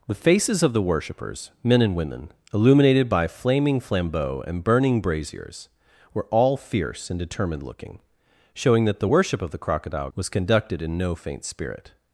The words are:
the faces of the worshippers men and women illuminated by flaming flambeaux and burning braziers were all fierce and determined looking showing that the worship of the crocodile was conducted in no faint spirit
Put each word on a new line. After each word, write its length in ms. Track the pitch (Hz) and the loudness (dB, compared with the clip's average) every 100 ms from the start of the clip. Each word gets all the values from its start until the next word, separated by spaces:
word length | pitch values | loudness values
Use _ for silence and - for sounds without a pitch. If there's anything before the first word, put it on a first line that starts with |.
| - | -8
the 80 | |
faces 480 | 104 165 202 - 196 | 0 2 4 2 0
of 100 | 165 | 2
the 80 | 113 | 2
worshippers 680 | 90 80 - - 52 53 - _ | 0 -2 -4 -12 -12 -12 -16 _
men 180 | 117 123 | 2 4
and 140 | 110 | 4
women 360 | 85 76 60 76 _ _ | 0 -4 -8 -14 _ _
illuminated 560 | 104 117 139 139 131 123 | 2 6 8 6 4 2
by 200 | 95 82 | 0 0
flaming 520 | - 123 139 147 135 | -2 -2 0 2 0
flambeaux 640 | - 98 87 80 69 65 - | -2 -2 0 -2 -4 -6 -6
and 160 | 87 | -4
burning 360 | 85 120 135 120 | 2 2 4 2
braziers 720 | 95 78 - 50 50 - - _ _ _ _ | 0 -4 -6 -12 -14 -16 -20 _ _ _ _
were 120 | 107 - | -8 0
all 260 | 110 127 139 | 2 2 0
fierce 540 | - 110 67 - - | -2 -2 -2 -8 -8
and 80 | 87 | -6
determined 420 | 85 - 90 76 | -6 -4 -4 -4
looking 380 | 67 - - - _ _ _ _ _ | -10 -14 -16 -18 _ _ _ _ _
showing 300 | - 135 113 | -2 4 4
that 140 | 110 98 | 4 0
the 100 | 98 | 2
worship 360 | 156 190 104 | 2 2 -4
of 80 | 87 | -6
the 80 | 85 | -8
crocodile 520 | - 78 - 78 67 - | -4 -4 -4 -8 -8 -8
was 140 | 92 | -4
conducted 520 | 101 90 110 - 82 | -4 2 0 0 -6
in 160 | 80 85 | -4 -4
no 160 | 90 | -4
faint 300 | 85 - 67 | -4 -8 -10
spirit 480 | - - 71 50 - _ _ | -12 -12 -12 -12 -18 _ _